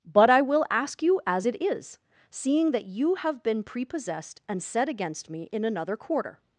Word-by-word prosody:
But 210 +7 +8
I 255 +1 +9
will 295 +3 +3
ask 285 +2 -1
you 365 +4 +4
as 185 +4 +1
it 245 - -1
is; 410 +6 -3 0.3
seeing 310 +4 +2
that 220 -5 -2
you 275 - 0
have 310 -8 -4
been 220 -1 0
prepossessed 245 - -7
and 195 -4 -4
set 235 - -1
against 175 - -6
me 160 +1 -10
in 220 -1 -3
another 205 -3 -2
quarter. 320 +8 -4
235 Hz, 190 wpm, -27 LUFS, 190-300 Hz, 0.3 s, I